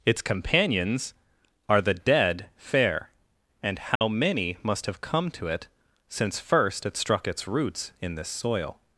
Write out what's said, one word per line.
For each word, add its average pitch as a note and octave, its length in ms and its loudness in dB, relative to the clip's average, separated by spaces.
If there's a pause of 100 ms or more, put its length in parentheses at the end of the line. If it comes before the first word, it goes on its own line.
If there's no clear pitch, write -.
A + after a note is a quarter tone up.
Its - 160 4
companions A2+ 920 0 (560)
are G#2 120 8
the G2 120 2
dead; F#2 540 2 (100)
fair - 540 0 (520)
and G2 160 -2
how - 280 0
many A2 560 0
must G#2+ 240 -2
have G2 140 -8
come E3+ 300 -2
to - 160 -8
it D#2+ 200 -4 (420)
since - 300 -4
first A#2+ 460 0
it G2+ 120 -6
struck - 300 0
its - 200 -6
roots A#2+ 540 -4
in F2 140 -4
this D#2 140 -8
soil G2+ 500 -4 (180)